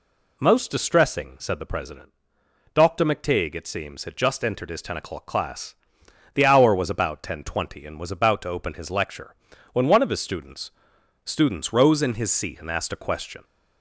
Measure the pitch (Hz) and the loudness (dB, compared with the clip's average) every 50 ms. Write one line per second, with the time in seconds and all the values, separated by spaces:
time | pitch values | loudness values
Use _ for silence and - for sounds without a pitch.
0 | _ _ _ _ _ _ _ _ 123 160 226 254 - - - 131 - - - 170 | _ _ _ _ _ _ _ _ 4 4 4 4 2 -2 -4 -4 -2 2 4 4
1 | 156 - - - 69 65 65 - - - 95 76 80 - - 80 67 67 73 67 | 4 4 0 -8 -10 -10 -14 -12 -4 -4 -4 -4 -4 -6 -6 -6 -6 -8 -14 -18
2 | 67 _ _ _ _ _ _ _ _ _ _ _ _ _ _ 156 156 165 - - | -18 _ _ _ _ _ _ _ _ _ _ _ _ _ _ 6 6 6 6 2
3 | 165 151 147 - - - 135 104 85 76 78 82 - - - 87 76 73 73 - | 0 0 0 -2 0 2 2 2 2 -2 -6 -10 -10 -8 -8 -8 -8 -10 -12 -12
4 | - 82 78 - 127 131 - - - 113 98 - - 76 85 - - - 87 78 | -12 -12 -4 0 0 0 0 -2 -4 -4 -4 -6 -8 -8 -8 -10 -8 -8 -8 -8
5 | - - 76 73 _ - - 107 85 69 69 - - - _ _ _ _ _ _ | -8 -10 -12 -12 _ -4 -2 -2 -2 -2 -8 -12 -14 -16 _ _ _ _ _ _
6 | _ - _ _ _ _ _ 139 139 135 139 135 127 113 101 92 87 80 85 - | _ -20 _ _ _ _ _ 2 6 6 8 8 8 8 6 2 0 -2 0 -2
7 | 92 80 76 - - - 87 76 - - - 104 85 - - - 71 78 78 76 | -2 -2 -2 -8 -8 -8 -8 -8 -8 -6 -4 -4 -4 -4 -10 -16 -14 -14 -12 -12
8 | 87 85 95 87 117 113 107 - - 90 87 87 - 85 76 - 80 80 90 101 | -10 -10 -4 0 2 2 2 0 -4 -8 -8 -6 -6 -8 -8 -8 -10 -6 -4 -4
9 | 95 - - - - - _ _ _ _ - _ - _ _ 123 127 143 190 226 | -4 -4 -6 -18 -18 -18 _ _ _ _ -20 _ -20 _ _ 0 4 4 4 4
10 | 269 175 107 - - - 98 82 69 67 - - - - _ _ _ _ _ _ | 4 2 -2 -4 -4 -6 -8 -8 -8 -14 -16 -16 -16 -16 _ _ _ _ _ _
11 | _ _ _ _ _ - - - 160 131 98 78 - - - 117 135 156 160 143 | _ _ _ _ _ -10 0 0 2 2 2 -4 -6 -2 4 4 6 6 6 2
12 | 143 127 113 92 117 101 - - - 82 67 - 80 80 82 82 - - - - | 0 -2 -2 -4 -4 -2 -2 -4 -4 -6 -10 -10 -8 -6 -4 -4 -4 -6 -10 -8
13 | - - 87 78 - - - - _ _ _ _ _ _ _ _ | -4 -4 -4 -4 -6 -14 -14 -18 _ _ _ _ _ _ _ _